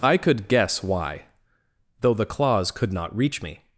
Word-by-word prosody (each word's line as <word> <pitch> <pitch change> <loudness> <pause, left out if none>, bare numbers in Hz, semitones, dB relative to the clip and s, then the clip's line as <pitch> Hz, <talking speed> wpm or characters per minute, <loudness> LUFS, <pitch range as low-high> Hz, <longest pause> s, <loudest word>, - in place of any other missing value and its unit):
I - - +6
could 145 - +1
guess 125 +2 +3
why, 90 -7 -4 0.8
though 120 -2 +4
the 110 0 0
claws 110 -9 +1
could 95 - -3
not 90 +1 -6
reach 140 +5 -1
me. - - -12
110 Hz, 175 wpm, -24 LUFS, 95-130 Hz, 0.8 s, I